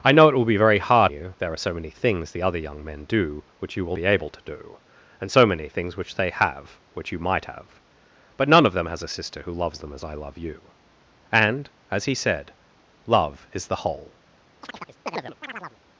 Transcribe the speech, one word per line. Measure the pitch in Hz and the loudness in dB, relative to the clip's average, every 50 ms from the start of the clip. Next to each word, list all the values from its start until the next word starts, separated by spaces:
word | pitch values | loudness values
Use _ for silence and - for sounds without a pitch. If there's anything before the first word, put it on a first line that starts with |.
| - | 4
I | 135 | 6
know | 139 156 156 156 | 8 8 8 8
it | 135 | 6
will | 135 117 | 2 2
be | 113 107 | 2 4
very | 98 107 110 107 98 | 4 6 6 6 4
hard | - - 123 120 104 85 | 2 4 4 6 6 4
you. | 71 73 82 92 92 _ | 2 -2 -12 -14 -8 _
There | 95 85 | -6 -6
are | 80 - - | -6 -6 -6
so | 98 85 | -6 -6
many | 85 82 78 | -6 -10 -12
things | - - - 123 101 87 78 - | -8 -2 0 0 0 0 -4 -6
the | - 87 87 | -6 -2 -2
other | 95 87 85 | -2 -2 -2
young | 78 76 73 73 76 | -8 -8 -12 -12 -12
men | 78 76 73 76 | -12 -12 -14 -6
do | - 113 110 92 76 73 76 - _ _ _ | -2 0 0 0 0 -4 -10 -14 _ _ _
which | 95 87 - | -14 -10 -6
you | 104 90 | -6 -6
will | 85 90 | -4 -4
be | 82 85 | -2 2
able | 98 104 90 80 76 | 2 2 2 0 -6
to | - - _ | -12 -14 _
do; | - 76 - - - - - _ _ _ _ _ _ _ _ | -16 -16 -14 -16 -20 -20 -20 _ _ _ _ _ _ _ _
and | 98 98 | -10 4
so | - 131 123 | 6 6 6
many | 107 90 80 78 | 6 4 -2 -4
things | 71 - - 85 90 - | -8 -8 -6 -6 -6 -8
which | 95 87 - - | -8 -10 -8 -4
they | - 95 90 | -2 -2 -2
have | - - 104 85 65 71 71 - - _ _ _ _ | 0 0 0 0 0 -8 -18 -20 -20 _ _ _ _
which | 87 78 - | -12 -10 -8
you | 98 | -8
might | 82 82 90 92 90 - | -6 -2 -2 -2 -2 -4
have. | - - 62 - _ _ _ _ _ _ _ _ _ _ _ _ _ _ | -8 -16 -16 -20 _ _ _ _ _ _ _ _ _ _ _ _ _ _
But | - 135 | -4 2
none | 139 156 170 147 | 6 6 6 6
of | 104 90 | 6 2
them | 92 82 | 0 -4
has | 82 85 82 | -4 -6 -8
a | 85 | -8
sister | 80 - - - - - 73 69 | -10 -10 -10 -12 -12 -12 -12 -10
who | 90 | -8
loves | 85 85 87 82 78 - | -4 -4 -4 -4 -4 -8
them | 80 73 | -16 -14
as | 71 69 - | -14 -12 -12
I | 78 78 | -12 -10
love | 73 73 71 71 | -12 -12 -14 -12
you. | 85 82 80 71 - _ - _ _ _ _ _ _ _ _ _ _ _ _ | -12 -12 -12 -12 -12 _ -20 _ _ _ _ _ _ _ _ _ _ _ _
And, | - 113 107 104 120 139 143 - _ _ _ _ | 2 4 4 4 0 -2 -8 -12 _ _ _ _
as | - 101 - | -4 -4 -2
he | 143 131 | -4 -6
said, | - - 117 90 76 71 - _ _ _ _ _ _ _ _ _ _ _ | -2 -2 -2 -2 -2 -6 -16 _ _ _ _ _ _ _ _ _ _ _
'Love | 107 113 104 82 73 69 - - _ | 2 2 2 2 0 -6 -14 -20 _
is | - 95 - | -12 -12 -6
the | - 95 - - | -6 -8 -4 -4
whole.'" | 85 78 73 - - _ _ _ _ _ _ _ _ _ _ - - - - - - - _ _ - 165 254 226 226 - _ 302 277 240 214 180 - _ _ _ _ _ | -6 -8 -8 -14 -20 _ _ _ _ _ _ _ _ _ _ -18 -18 -16 -16 -18 -20 -20 _ _ -10 -10 -10 -12 -12 -18 _ -18 -18 -16 -16 -16 -18 _ _ _ _ _